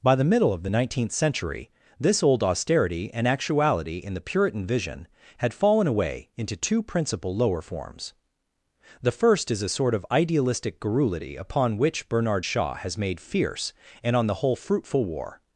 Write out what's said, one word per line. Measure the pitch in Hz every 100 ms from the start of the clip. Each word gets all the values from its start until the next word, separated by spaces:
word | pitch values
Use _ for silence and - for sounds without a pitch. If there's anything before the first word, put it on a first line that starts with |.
By | 127
the | 131
middle | 143 240 170
of | 90
the | 95
nineteenth | 107 127 135 113
century | - 156 - 80 113 131 _ _ _
this | 143 214
old | 151 127
austerity | 98 87 - 165 92 85 101
and | 117 120
actuality | 135 - 147 151 92 80 85
in | 101
the | 90
Puritan | - 185 202 107 90
vision | 123 92 67 80 _ - -
had | 120
fallen | - 208 220 180
away | 104 82 65 - -
into | 107
two | 101 - 226
principal | 214 175 156 98 95
lower | 95 120 85
forms. | - 82 52 - - _ _ _ _ _ _ _ - -
The | 127
first | - 233 208 -
is | 107
a | 101
sort | - 131
of | 110 -
idealistic | 127 170 160 127 120 110 -
garrulity | 107 117 127 85 67
upon | 67 - 143 123 104
which | 147 - -
Bernard | 117 117 101
Shaw | - 120 78
has | - 95 107
made | 98 87
fierce | - 202 98 - - _ - -
and | 120
on | 123 110
the | 98
whole | 135 120
fruitful | - 202 - 139 101
war. | 78 - - _